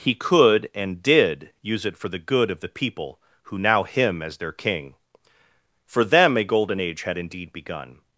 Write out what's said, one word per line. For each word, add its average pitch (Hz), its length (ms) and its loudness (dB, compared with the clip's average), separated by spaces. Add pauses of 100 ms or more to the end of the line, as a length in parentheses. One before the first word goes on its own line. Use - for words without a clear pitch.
He 127 140 -2
could 123 580 4
and 95 300 -8
did 90 480 2 (100)
use 107 240 -6
it 98 100 -4
for - 140 -10
the 90 80 -10
good 113 320 0
of 90 120 -8
the - 60 -10
people 80 520 -8 (240)
who 98 160 -10
now 104 240 2
him 92 400 -2
as 78 140 -12
their 80 140 -10
King. 76 440 -8 (880)
For - 180 -2
them 151 340 4
a 107 60 0
Golden 101 380 0
Age 87 240 -6
had 90 140 -6
indeed 87 340 -12
begun. 76 480 -14 (180)